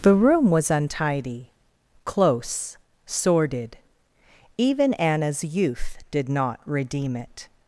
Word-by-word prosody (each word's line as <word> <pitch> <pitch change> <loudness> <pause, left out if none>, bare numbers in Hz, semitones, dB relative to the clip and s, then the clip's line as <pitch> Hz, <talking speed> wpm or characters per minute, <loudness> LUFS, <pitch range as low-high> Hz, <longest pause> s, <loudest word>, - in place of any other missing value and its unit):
The 200 0 +8
room 255 - +5
was 160 -1 +3
untidy, 140 -5 -2 0.6
close, 145 -12 0 0.3
sordid. 145 -10 0 0.8
Even 270 +2 +2
Anna's 155 -4 0
youth 165 -6 -3
did 140 -2 -3
not 130 -4 -1
redeem 140 -2 -4
it. 120 0 -13
150 Hz, 100 wpm, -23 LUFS, 130-185 Hz, 0.8 s, The